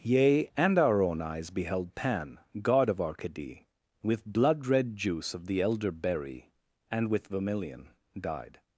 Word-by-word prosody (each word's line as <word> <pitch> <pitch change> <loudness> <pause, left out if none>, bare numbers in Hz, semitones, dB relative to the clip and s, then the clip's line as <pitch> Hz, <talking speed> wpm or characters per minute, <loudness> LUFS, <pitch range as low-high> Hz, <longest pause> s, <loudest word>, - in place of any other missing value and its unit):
Yea, 135 +5 +5
and 185 +4 +5
our 105 - +5
own 85 -3 0
eyes 80 +1 -7
beheld 90 -1 -4
Pan, - - -3 0.2
god 125 +2 +5
of 100 - 0
Arcady, - - -7 0.3
with 110 +1 -1
blood 135 +8 +3
red 130 -3 +2
juice 95 -6 -3
Of 90 0 -11
the 95 -2 0
elder 105 -1 0
berry, 70 -7 -5 0.4
and 115 0 -1
with 105 -1 -1
vermilion, 95 -2 -5 0.3
dyed. - - -8
105 Hz, 150 wpm, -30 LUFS, 90-120 Hz, 0.4 s, Yea